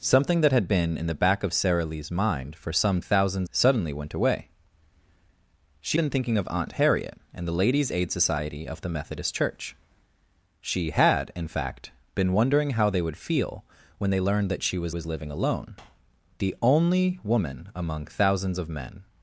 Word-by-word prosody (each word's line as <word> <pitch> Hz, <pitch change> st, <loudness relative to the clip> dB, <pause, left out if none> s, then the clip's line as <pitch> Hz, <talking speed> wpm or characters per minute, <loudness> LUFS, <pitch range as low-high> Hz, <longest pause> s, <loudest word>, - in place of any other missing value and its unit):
Something 140 Hz, +7 st, +4 dB
that 150 Hz, -2 st, +6 dB
had 120 Hz, -8 st, +3 dB
been 85 Hz, -4 st, +1 dB
in 85 Hz, -, -5 dB
the 80 Hz, -, -1 dB
back 95 Hz, +6 st, +2 dB
of 95 Hz, -4 st, -1 dB
Sara 85 Hz, -2 st, +2 dB
Lee's 80 Hz, -1 st, -7 dB
mind 85 Hz, -7 st, -1 dB
for 80 Hz, 0 st, -7 dB
some 95 Hz, +1 st, +3 dB
thousands 95 Hz, -1 st, +1 dB
suddenly 115 Hz, -, +3 dB
went 75 Hz, +1 st, -8 dB
away. -, -, 0 dB, 1.3 s
She 155 Hz, -, +1 dB
been 160 Hz, -3 st, +2 dB
thinking 125 Hz, -5 st, 0 dB
of 100 Hz, -, 0 dB
Aunt -, -, -3 dB
Harriet -, -, +1 dB
and 85 Hz, -, -7 dB
the 85 Hz, 0 st, -2 dB
Ladies' 130 Hz, +7 st, +3 dB
Aid 90 Hz, -1 st, -1 dB
Society 75 Hz, -3 st, 0 dB
of 80 Hz, -, -8 dB
the 90 Hz, -, -5 dB
Methodist 80 Hz, -3 st, -4 dB
Church. -, -, -2 dB, 0.9 s
She 85 Hz, -4 st, -2 dB
had, -, -, +4 dB
in 85 Hz, -2 st, -5 dB
fact, 75 Hz, -5 st, -6 dB, 0.2 s
been 95 Hz, -1 st, +1 dB
wondering 140 Hz, +9 st, +3 dB
how 110 Hz, -4 st, +3 dB
they 95 Hz, -3 st, 0 dB
would 80 Hz, -3 st, -4 dB
feel -, -, -2 dB, 0.3 s
when 100 Hz, -1 st, -1 dB
they 95 Hz, -1 st, +2 dB
learned 100 Hz, +1 st, +1 dB
that 95 Hz, -, -3 dB
she 90 Hz, -, 0 dB
was 85 Hz, -1 st, -4 dB
was 85 Hz, 0 st, -6 dB
living 80 Hz, -2 st, -6 dB
alone, 70 Hz, -, -2 dB, 0.6 s
the 95 Hz, -2 st, -1 dB
only 180 Hz, +7 st, +4 dB
woman 95 Hz, -, -1 dB
among 80 Hz, -4 st, -5 dB
thousands 95 Hz, -2 st, +1 dB
of 85 Hz, -3 st, -4 dB
men. 80 Hz, +6 st, -9 dB
90 Hz, 180 wpm, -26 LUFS, 80-105 Hz, 1.3 s, that